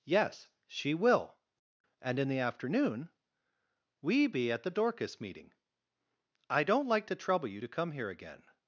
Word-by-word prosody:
"Yes, - - +1 0.2
she 145 +2 -2
will." 230 +10 +4 0.6
"And 130 +1 -2
in 140 - +1
the 135 -1 0
afternoon." 170 - -1 0.9
"We 290 +2 +4
be 120 - -1
at 115 - -3
the 185 - -2
Dorcas 225 +4 -1
meeting." - - -12 1.0
"I - - +4
don't 280 0 +3
like 220 -2 +2
to 190 - -2
trouble 185 0 0
you 100 +1 -10
to 120 - -7
come 165 +6 -3
here 130 -8 -5
again." 90 - -14
165 Hz, 160 wpm, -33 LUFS, -, 1.0 s, will